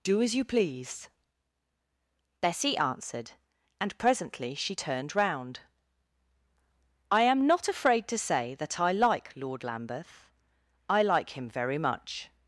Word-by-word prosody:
"Do 195 +3 +3
as 240 -1 +2
you 265 +1 +2
please!" 145 - -2 1.3
Bessie 175 +11 +1
answered; - - -3 0.5
and 195 0 -3
presently 140 - 0
she 195 +7 -3
turned 145 -1 -5
round. 140 - 0 1.5
"I 215 +3 +6
am 265 +3 +5
not 350 +4 +4
afraid 250 - +3
to 230 - -2
say 125 - -1
that 155 +4 -6
I 175 +1 +3
like 225 +2 +2
Lord 130 -1 -8
Lambeth. 115 - -9 0.6
I 205 +2 +5
like 195 -5 +2
him 130 -4 -9
very 125 +5 -2
much." 150 - -4
175 Hz, 130 wpm, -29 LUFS, -, 1.5 s, I